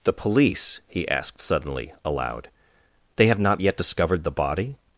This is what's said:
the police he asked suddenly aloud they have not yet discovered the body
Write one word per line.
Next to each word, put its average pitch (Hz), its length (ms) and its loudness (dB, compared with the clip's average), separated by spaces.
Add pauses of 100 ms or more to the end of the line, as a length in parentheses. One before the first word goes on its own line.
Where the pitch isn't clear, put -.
the 113 100 2
police 110 720 2
he - 200 -6
asked - 320 -2
suddenly 71 540 -2 (100)
aloud 62 460 -6 (680)
they 110 100 6
have 113 120 2
not 101 220 2
yet 95 180 0
discovered 85 460 0
the 80 80 -2
body 82 460 -2 (200)